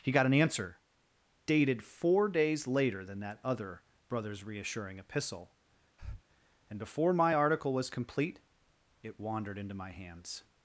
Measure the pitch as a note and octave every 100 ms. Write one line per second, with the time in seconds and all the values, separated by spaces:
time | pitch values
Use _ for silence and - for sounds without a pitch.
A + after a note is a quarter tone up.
0 | - C3+ C3 C#3 D#3+ - F#2 - _ _
1 | _ _ _ _ - D#3 C#3 A#2 - -
2 | E3+ F#3+ G#3 E3+ D#3 D#3 B2+ C3+ C3+ F#2+
3 | F#2+ G2+ G2+ G#2+ C3 A#2 G2 F2 _ _
4 | _ A#2+ G#2+ G#2 G2 G#2 G2+ A#2 G2 F#2+
5 | - D3 - F2+ F2+ _ _ _ _ _
6 | - - _ _ _ _ _ G#2+ G#2+ -
7 | E3+ F3 E3 D#3 D3 D#3 C#3 C3 B2+ -
8 | A#2+ - D#3+ - _ _ _ _ _ _
9 | A2 G#2+ G#2+ A2 G2+ G2+ G2+ G2 F#2 F2+
10 | F2+ E2+ F2 - _ _